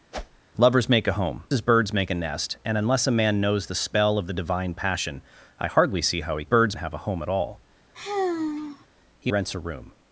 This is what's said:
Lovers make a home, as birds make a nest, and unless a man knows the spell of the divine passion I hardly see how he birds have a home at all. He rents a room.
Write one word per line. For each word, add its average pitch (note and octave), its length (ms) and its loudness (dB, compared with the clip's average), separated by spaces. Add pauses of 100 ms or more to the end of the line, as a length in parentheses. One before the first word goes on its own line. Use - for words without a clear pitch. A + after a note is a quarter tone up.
(580)
Lovers A#2+ 300 6
make A#2 180 4
a G2 60 2
home, E2+ 400 -2
as A#2+ 80 2
birds A2+ 320 4
make F#2+ 160 0
a F2+ 60 -2
nest, E2 500 -4
and A2 140 0
unless A#2+ 280 0
a C3+ 40 2
man G#2+ 300 2
knows G2+ 260 0
the F#2+ 80 -8
spell G#2+ 420 2
of F#2 100 -2
the F#2+ 60 -6
divine F2+ 400 -2
passion E2 480 -4 (380)
I - 80 -2
hardly A2 340 2
see D#2+ 220 -2
how D#2 160 -4
he D2+ 60 -6
birds A2+ 320 2
have E2 180 -6
a - 100 -10
home F#2 160 -2
at D2+ 80 -6
all. F#2 320 -4 (1600)
He A#2+ 140 -2
rents G#2 260 -2
a F2+ 60 -6
room. C#2+ 320 -10 (200)